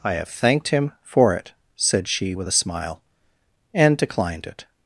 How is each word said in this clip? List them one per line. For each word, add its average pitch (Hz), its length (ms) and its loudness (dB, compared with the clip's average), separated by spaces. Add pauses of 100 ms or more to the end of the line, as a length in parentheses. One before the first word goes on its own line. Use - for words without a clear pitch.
"I 101 100 -2
have 82 160 -6
thanked 131 400 0
him 143 240 0 (100)
for 117 320 4
it," - 180 -12 (220)
said 95 320 -2
she 95 260 -4
with 92 180 -8
a 92 40 -6
smile. 82 500 -4 (720)
"And 151 240 4
declined 85 480 -4
it." - 200 -16 (200)